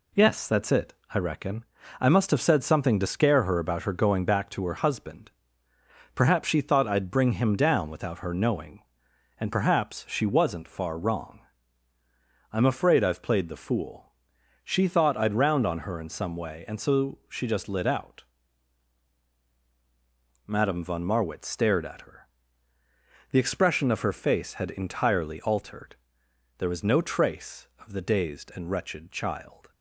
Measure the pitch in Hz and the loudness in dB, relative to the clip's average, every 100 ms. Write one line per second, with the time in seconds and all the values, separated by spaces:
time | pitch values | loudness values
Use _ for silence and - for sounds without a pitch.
0 | _ - 214 - - 104 - 127 - _ | _ 4 4 2 0 0 2 0 0 _
1 | _ 104 87 - 95 107 - _ - - | _ -2 -2 -4 -6 -8 -10 _ -20 0
2 | 127 185 - 131 - 151 - 156 131 104 | 4 4 4 0 4 2 4 2 4 2
3 | 95 - 143 147 95 87 82 85 - 90 | 0 2 4 4 4 0 0 -2 -4 0
4 | 104 95 92 101 - - 90 82 151 131 | 2 2 2 0 -2 -6 -4 0 -2 -2
5 | - 78 - _ _ _ _ _ _ - | -12 -16 -20 _ _ _ _ _ _ -20
6 | - - 127 180 - 160 - 139 113 101 | -14 2 2 2 2 -2 2 2 4 0
7 | 95 131 127 95 113 101 151 123 76 78 | 0 2 2 2 0 2 2 2 -2 -6
8 | 90 82 90 87 113 87 78 - _ _ | -8 -6 -4 0 0 0 -8 -20 _ _
9 | _ _ _ _ 107 104 110 151 - - | _ _ _ _ -4 0 2 0 -2 -12
10 | - - 107 135 160 90 - - 90 82 | -12 -4 0 2 0 -2 -10 -6 -6 -2
11 | 101 101 - - _ _ _ _ _ _ | -2 -4 -6 -20 _ _ _ _ _ _
12 | _ _ _ _ _ 110 131 - 180 151 | _ _ _ _ _ 2 2 4 4 4
13 | 98 87 - 107 85 78 - 117 65 - | 4 -2 0 0 0 -10 -4 -4 -4 -12
14 | _ _ _ _ _ _ - - 190 180 | _ _ _ _ _ _ -4 0 2 2
15 | 156 110 110 104 143 151 101 82 95 85 | 2 2 0 2 2 2 0 -2 -6 -8
16 | 80 - 92 85 82 80 87 107 - 139 | -8 -6 -6 -6 -8 -10 -10 -6 0 0
17 | 139 - _ - 117 107 - 95 107 135 | 0 -6 _ -8 -2 -2 -2 -2 -2 -2
18 | - - _ _ _ _ _ _ _ _ | -8 -20 _ _ _ _ _ _ _ _
19 | _ _ _ _ _ _ _ _ _ _ | _ _ _ _ _ _ _ _ _ _
20 | _ _ _ _ - 104 104 87 85 87 | _ _ _ _ -4 0 0 0 -4 -4
21 | 87 113 87 73 - - 110 92 78 - | -2 -2 -2 -8 -12 0 2 2 -2 -14
22 | - - _ _ _ _ _ _ _ _ | -20 -20 _ _ _ _ _ _ _ _
23 | _ _ _ 135 123 - 180 - 135 110 | _ _ _ 0 0 2 2 2 0 2
24 | 104 - 151 104 - - 90 - 92 - | 0 -2 0 0 -2 -8 -6 -6 -8 -2
25 | 123 98 76 78 - 104 - - - - | 0 0 -2 -6 -2 -2 -4 -18 -20 -20
26 | _ _ _ _ _ _ 90 87 101 139 | _ _ _ _ _ _ -4 -2 2 2
27 | 170 - 139 - - - - _ - 101 | 0 0 0 0 -14 -18 -20 _ -10 -8
28 | 87 104 82 71 - - 85 92 - 78 | 0 0 0 -6 -12 -10 -4 -4 -6 -14
29 | 85 - 101 73 - - - _ | -12 -6 -6 -6 -12 -20 -20 _